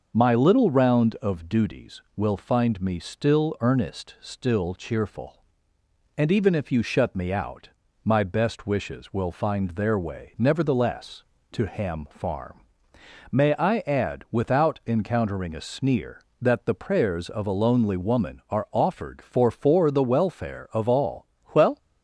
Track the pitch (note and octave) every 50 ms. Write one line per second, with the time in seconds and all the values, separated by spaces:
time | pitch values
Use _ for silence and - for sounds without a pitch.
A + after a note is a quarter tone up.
0 | _ _ - G#2+ A#2+ B2 A#2+ A#2 C3 E3 G#3+ C4+ B3 F#3 B2+ C3+ B2+ B2 B2 A#2+
1 | A#2 A2+ - - - G2+ F#2+ E2+ E2 E2+ A2 A2+ G#2+ F#2 C2+ C2 A#1 - - -
2 | _ _ _ - G#2 G#2+ G2+ F2+ - - B2+ A#2+ A#2+ A#2 A2 E2+ F2+ F#2+ F2+ E2+
3 | - - - _ - C#3+ D3 D3+ D#3 D#3 - - A#2 A#2+ C3 C3 G2+ C#2 - -
4 | - - - _ - - - _ - B2+ A#2 G#2 F2 E2+ F#2 - - - A#2+ A2
5 | G#2+ - _ - B1+ - _ _ _ _ _ _ _ _ _ _ _ _ _ _
6 | _ _ _ - D3+ D3+ F#3+ G#3+ F#3+ G3 F3 D#3 B2+ - C3 A#2+ G#2+ - - D3
7 | B2 A2 _ F#2+ F2+ F2+ F#2+ G2+ E2 B1 - - - - _ _ _ _ _ _
8 | _ G#2 A2 A2 G#2 F2+ - A2 A#2 A2 - - - G2+ G2+ G2+ - - - B2
9 | - - - G2 F#2 F2 F2 - A#2 G#2 G2+ G2+ G2 F2+ E2+ G2 G#2 A2 A2 G2+
10 | F2 D#2 C2+ B1 B1 - _ - A2+ C3+ D#3+ E3 D#3+ C#3+ C3+ B2 A#2+ A2 B1 -
11 | - - - - _ _ _ _ _ _ - - A2+ F#2 - - G#2 F#2 E2 D#2+
12 | D2+ - _ - - F2+ D#2+ C2+ B1 - - - _ _ _ _ _ _ _ -
13 | - - - - - - - B2+ C#3+ D3 D3 - D#3 F#3 A3+ A3 - D3 C#3+ C3+
14 | G#2+ D#2+ C#2+ C2+ - _ - A#2 A#2 - B2+ C#3 D#3 D#3+ - - _ - A#2 A2
15 | G2 - A#2+ A#2+ A2+ G2+ G2+ F#2+ F#2 E2 D#2 D#2 - - - - - C3+ C3 G2+
16 | C2 B1+ - - _ _ _ _ A#2+ B2 A#2+ A2+ _ - D#3+ _ - - G3 F#3
17 | B2 G2+ E2+ E2+ F2 - - G#2+ G2+ G#2 F#2+ G2 G#2+ A#2 B2 B2 A2+ G2+ F#2+ F#2
18 | F2 G#2 B2 B2 F#2 C2+ C2 C#2+ _ _ G#2+ G#2+ G#2 _ - A2 C#3+ F#3 - -
19 | - C#2 C2 - - _ - B2+ B2 A2+ - _ - C#3 D#3 F#3+ E3+ D3+ C3+ C#3+
20 | C3+ A#2+ B2 C#3+ F#3 F3+ - - F#2 C#2 C2+ B1+ - - - A2+ G#2+ A#2 A#2+ C3+
21 | C#3 D#2+ - - _ _ _ _ _ - - D#3 D#3+ C#4 D4 _ _ _ _ _